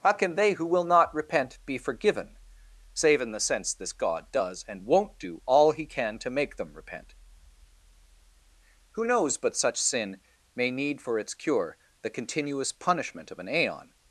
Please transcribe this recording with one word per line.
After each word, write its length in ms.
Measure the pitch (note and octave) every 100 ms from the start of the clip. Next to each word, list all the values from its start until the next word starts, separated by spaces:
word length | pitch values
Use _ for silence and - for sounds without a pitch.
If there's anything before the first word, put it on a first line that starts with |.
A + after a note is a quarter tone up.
How 100 | F#3+
can 220 | G#3 F#3+
they 180 | E3+ G#3
who 120 | E3+
will 180 | E3 F3
not 300 | E3+ F3 E3
repent 460 | D3+ D3+ D#3+ C3 -
be 120 | - C3
forgiven, 600 | - A#2+ G#3 C3 - - - - - - -
save 280 | - D#3 D3
in 100 | A#2+
the 80 | G#2+
sense 340 | - A#2+ F2
this 200 | - F#2
God 380 | - G2+ E2 -
does 340 | C3 F2+ F2+ -
and 180 | G2
won't 340 | G2 F3+ G#3 -
do 240 | - E2
all 260 | - C3+ D3+
he 140 | D3+
can 320 | D3+ - A2+ A2+
to 100 | B2+
make 260 | C3 -
them 180 | - E2
repent? 400 | D2+ - E2+ - - - - - - - - - - - - _ _ _ _ _ _ _
Who 120 | -
knows 320 | A3+ A#3+ D#3 -
but 180 | A#2
such 240 | - B2 -
sin 400 | - B2 G2+ F#2+ _ _ _
may 160 | - B2
need 300 | B2+ C#3+ C#3
for 180 | - A2+
its 140 | G#2
cure 440 | - - B2 E2 - _ _
the 80 | A2+
continuous 640 | - A#2+ D#3 C#3+ C#3 C3
punishment 580 | - - E3+ - - -
of 80 | -
an 100 | F#2
aeon? 460 | D#3 B2 D2+ - _ _